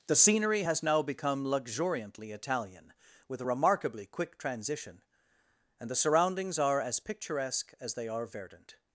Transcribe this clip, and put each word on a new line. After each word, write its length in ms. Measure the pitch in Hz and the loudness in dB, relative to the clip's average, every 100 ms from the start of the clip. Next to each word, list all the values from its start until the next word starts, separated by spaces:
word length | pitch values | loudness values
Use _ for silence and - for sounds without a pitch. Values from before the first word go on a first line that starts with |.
| - | 2
The 80 | |
scenery 480 | 147 - 214 214 214 | 6 8 6 2 0
has 200 | 170 156 | 0 0
now 200 | 156 156 | 4 2
become 440 | 143 143 143 139 135 | 2 -2 -2 0 0
luxuriantly 840 | 139 117 110 180 147 104 - 110 | 0 -2 -2 0 -2 -6 -12 -12
Italian, 640 | 104 - 127 98 90 76 _ - - _ | -10 -2 -2 -2 -12 -20 _ -20 -20 _
with 120 | 127 | -4
a 60 | |
remarkably 600 | 127 123 165 202 139 110 101 | -2 4 4 4 -2 -6 -10
quick 320 | - 170 - | -6 -6 -4
transition, 680 | 143 120 107 147 - 87 _ _ _ _ _ _ _ _ | -6 -6 -6 -6 -8 -16 _ _ _ _ _ _ _ _
and 100 | 117 | -6
the 60 | 123 | 0
surroundings 640 | 156 156 185 185 190 156 | 4 4 4 0 -4 0
are 200 | 139 139 | 2 2
as 200 | 123 - | 0 -6
picturesque 760 | - 208 - 147 131 - - - | -6 -10 -6 -4 -2 -4 -8 -10
as 140 | 123 | -8
they 140 | - 113 | -6 -4
are 180 | 113 113 | -4 -6
verdant. 500 | 110 92 87 - - _ | -8 -12 -16 -20 -20 _